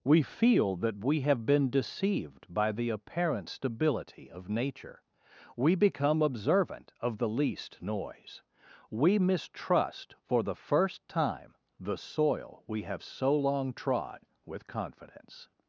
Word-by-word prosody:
We 150 +4 +7
feel 180 - +3
that 110 +1 -3
we 150 +2 +3
have 135 -5 +2
been 140 +1 +4
deceived 130 - -2
by 105 +3 +1
the 120 +2 -2
apparent 155 - -2
stability 135 +4 -2
of 90 +1 -14
nature; 120 +6 -4 0.6
we 155 +9 +4
become 155 -5 +3
observant 130 -9 +1
of 120 -3 -2
the 120 - 0
least 140 +7 -2
noise; - - -7 0.5
we 160 - +4
mistrust 185 -1 0
for - - +2
the - - -4
first - - 0
time - - -2 0.2
the 100 +2 -4
soil 155 -1 -1
we 110 -1 -4
have 100 -3 -7
so 135 +2 +1
long 140 -2 0
trod - - -3 0.2
with - - -10
confidence. - - -10
135 Hz, 135 wpm, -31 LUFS, 110-150 Hz, 0.6 s, We